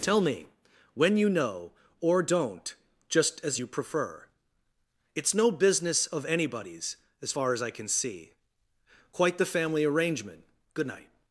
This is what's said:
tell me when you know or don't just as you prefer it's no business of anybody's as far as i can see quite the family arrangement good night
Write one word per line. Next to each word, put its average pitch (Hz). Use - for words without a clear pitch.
tell 202
me 131
when 175
you 208
know 107
or 175
don't 147
just -
as 131
you 123
prefer 113
it's -
no 226
business 175
of 151
anybody's 117
as 131
far 127
as 117
i 113
can 107
see 90
quite 175
the 185
family 160
arrangement 147
good 151
night 101